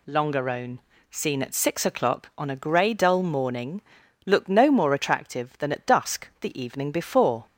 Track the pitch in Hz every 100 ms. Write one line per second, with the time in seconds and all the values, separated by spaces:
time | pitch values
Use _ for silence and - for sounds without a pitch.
0 | - 147 151 139 127 123 123 123 _ _
1 | _ - 156 139 - - - - 190 -
2 | 123 - - - 147 135 156 170 208 220
3 | 180 185 180 143 127 123 123 190 _ -
4 | _ _ - 196 - 196 285 262 151 139
5 | - 143 - 131 120 _ 147 - - 185
6 | - - - _ 214 - 120 139 143 143
7 | - 262 185 113 -